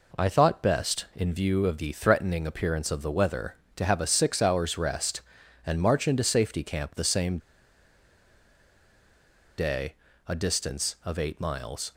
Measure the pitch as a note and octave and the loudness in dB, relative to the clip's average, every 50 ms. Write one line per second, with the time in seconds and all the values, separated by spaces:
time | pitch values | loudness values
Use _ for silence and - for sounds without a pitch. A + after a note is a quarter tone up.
0 | _ _ - - F#2 G2 - - D3 E3 - - - G#2 E2+ C2 - - - - | _ _ -2 0 0 2 6 6 6 6 4 2 2 2 2 2 0 -4 -4 -4
1 | - - _ - F#2 F2 E2 F2+ F#2+ F#2+ F#2+ F#2+ G2 F#2 D#2+ D2+ D#2+ D2 C#2+ - | -6 -12 _ -2 -2 -2 0 0 0 2 2 2 2 0 0 -2 -6 -6 -6 0
2 | - A2 G#2+ - - F#2+ F2 E2 D#2+ D#2 - - - E2+ D#2+ D#2 D2 - F2+ D2 | 4 4 4 4 4 -2 -2 -2 -2 -4 -4 -2 -2 0 0 0 -2 -4 -4 -4
3 | C#2+ D2+ D2 F#2 G2+ F2 D#2 B1 G#1 - - _ _ _ _ - F#2+ F#2 G2+ E2 | -4 -2 2 2 2 2 0 -4 -8 -8 -12 _ _ _ _ -4 2 2 2 2
4 | E2 - - - D#3+ - - - - F#2+ F#2 F2 E2+ E2 - - E2 C#2+ C2 - | 2 0 2 2 2 2 2 2 2 2 4 2 0 -2 -2 -2 -2 -2 -2 -4
5 | - - - - _ _ - - - - - _ - D#2+ D#2+ E2 F2 G#2+ C3 D3 | -6 -6 -6 -8 _ _ -20 -20 -20 -20 -20 _ -4 -2 -2 2 4 2 2 2
6 | - D#3 C3+ B2 A#2+ - - A#2+ A2 - - E2 D2+ - - D#2 D2 - - - | 2 0 0 0 0 2 2 2 2 2 -2 -8 -6 -4 -6 -6 -6 -6 -6 -4
7 | E2+ - - G2+ F2+ F2+ F2+ E2 - _ _ _ _ _ _ _ _ _ _ _ | -2 0 0 0 0 0 -2 -4 -6 _ _ _ _ _ _ _ _ _ _ _
8 | _ _ _ _ _ _ _ _ _ _ _ _ _ _ _ _ _ _ _ _ | _ _ _ _ _ _ _ _ _ _ _ _ _ _ _ _ _ _ _ _
9 | _ _ _ _ _ _ _ _ _ _ _ - E2 D2+ C#2 C2 C2+ - _ _ | _ _ _ _ _ _ _ _ _ _ _ -2 -2 0 0 -2 -4 -6 _ _
10 | _ _ _ _ _ - F2+ E2 F#2+ F2+ - - - D#2+ C#2 C#2+ - - - _ | _ _ _ _ _ -8 -4 -2 -2 -2 -2 -2 -4 -6 -6 -4 -6 -6 -6 _
11 | _ F#2 G2 F2+ D2+ D2+ D#2 _ E2+ D#2+ C#2+ C2 B1 A1+ C2+ - - - _ | _ -6 -4 -2 -4 -4 -4 _ -4 -4 -4 -4 -8 -10 -10 -10 -10 -10 _